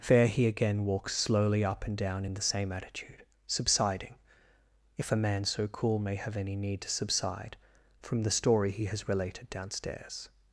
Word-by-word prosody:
There 120 -2 +9
he 120 +2 +3
again 105 -2 +1
walks 100 0 -1
slowly 105 -1 +3
up 95 -1 -2
and 105 - -4
down 95 -1 -3
in 95 0 -5
the 100 +1 0
same 100 -1 +1
attitude, 95 +1 -10 0.2
subsiding, 95 -2 +2 0.8
if - - -5
a - - +3
man 105 -2 0
so 105 +1 0
cool 110 +1 0
may 100 -1 -2
have 105 +2 -6
any 100 0 -4
need 100 -1 -4
to - - -9
subside, - - -1 0.4
from 115 -2 -2
the 110 - 0
story 105 -2 +4
he 110 +2 -4
has 105 +1 -5
related 100 +5 -3
downstairs. 95 +3 -7
100 Hz, 175 wpm, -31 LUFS, 100-110 Hz, 0.8 s, There